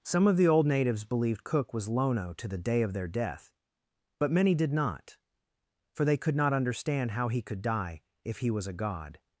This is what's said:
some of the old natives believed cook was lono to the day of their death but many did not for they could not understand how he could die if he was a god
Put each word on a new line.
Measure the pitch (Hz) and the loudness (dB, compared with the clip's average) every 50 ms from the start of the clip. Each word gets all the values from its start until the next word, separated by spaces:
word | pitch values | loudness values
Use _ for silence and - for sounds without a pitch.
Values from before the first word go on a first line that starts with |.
| _ | _
some | - - 175 196 | 0 2 4 4
of | 208 190 | 4 6
the | 175 185 | 6 6
old | 165 156 160 156 | 6 6 6 4
natives | 147 139 135 131 123 113 104 107 | 4 2 2 2 2 0 -2 -4
believed | - 123 120 120 117 110 - _ | -2 -2 0 2 0 0 -2 _
cook | - - 151 123 - - | -2 -2 -2 0 -2 -6
was | 113 98 | -6 -4
lono | 104 113 127 135 135 123 107 90 87 85 | -2 -2 0 0 0 0 -2 -4 -6 -8
to | - - | -8 -8
the | 104 95 | -6 -6
day | 90 87 117 117 120 | -4 -2 0 0 2
of | 113 101 | 0 0
their | 95 98 92 | -2 -4 -6
death | 85 90 117 117 95 69 - - _ _ _ _ _ _ _ _ _ _ _ _ _ _ _ | -4 -4 -4 -4 -4 -6 -10 -14 _ _ _ _ _ _ _ _ _ _ _ _ _ _ _
but | 147 139 | 0 2
many | 160 175 196 196 180 | 2 4 4 4 4
did | 151 160 139 143 | 2 2 0 0
not | 156 147 117 78 65 _ - - _ _ _ _ _ _ _ _ _ _ _ _ _ _ _ _ | 0 0 0 -2 -6 _ -20 -20 _ _ _ _ _ _ _ _ _ _ _ _ _ _ _ _
for | - 151 | -2 0
they | 147 151 | 0 0
could | 139 - 160 143 | 0 0 -2 0
not | 147 147 143 139 | 2 2 2 2
understand | 135 131 123 120 - - 156 147 139 127 117 | 2 0 0 -2 -2 -4 -2 -2 0 -2 -2
how | 104 120 123 120 | -2 -2 -2 -2
he | 113 127 | -2 -4
could | - - 110 95 | -4 -6 -8 -4
die | 104 117 113 107 95 85 85 78 _ _ _ _ _ | -2 -2 -2 -2 -2 -6 -8 -12 _ _ _ _ _
if | 113 110 - | -10 -6 -2
he | 131 120 | -2 -2
was | 110 107 90 | -2 -2 -4
a | 98 90 | -6 -6
god | 87 107 107 92 82 78 76 71 - _ _ _ _ | -4 -4 -4 -4 -6 -10 -12 -16 -20 _ _ _ _